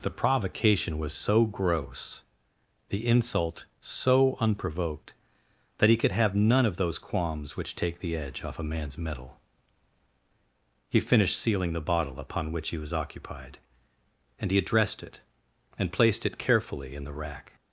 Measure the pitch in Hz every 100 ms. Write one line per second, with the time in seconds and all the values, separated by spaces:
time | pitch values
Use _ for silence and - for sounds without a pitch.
0 | 101 - 123 131 98 - 110 101 - 78
1 | 76 - - 110 110 101 92 82 65 -
2 | - - _ _ _ _ _ _ _ 101
3 | 117 120 113 95 82 - - _ - -
4 | - 131 131 - 110 104 87 80 85 76
5 | - _ _ _ _ _ _ _ 107 117
6 | 120 95 110 98 107 131 117 87 87 82
7 | - 98 85 78 71 - 85 - 87 82
8 | 87 82 71 - 76 - 78 80 73 78
9 | 82 69 65 - _ _ _ _ _ _
10 | _ _ _ _ _ _ _ _ _ 110
11 | - 117 92 - - 98 90 82 78 85
12 | 71 67 71 87 80 82 - 80 76 82
13 | 73 - - 69 65 - _ _ _ _
14 | _ _ _ _ 101 98 92 110 104 -
15 | 71 - _ _ _ _ _ - 92 -
16 | 117 104 104 - - 117 - 71 67 71
17 | 71 71 73 73 - _ _